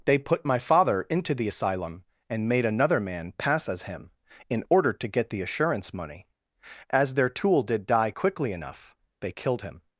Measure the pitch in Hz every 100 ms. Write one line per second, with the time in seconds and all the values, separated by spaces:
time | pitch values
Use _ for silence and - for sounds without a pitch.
0 | - 139 139 - 143 123 - 165 170 98
1 | - 165 175 131 107 - 98 95 85 85
2 | _ _ _ 117 110 123 117 107 151 143
3 | 98 87 85 - 143 156 - 90 - 82
4 | 65 _ _ - - 113 - 185 147 104
5 | 110 123 113 101 87 - 160 120 - 92
6 | 78 78 _ _ _ _ - - - 135
7 | 139 131 127 - 202 170 113 113 98 117
8 | 113 - 196 196 131 90 69 - - _
9 | _ _ 95 - 139 123 98 78 _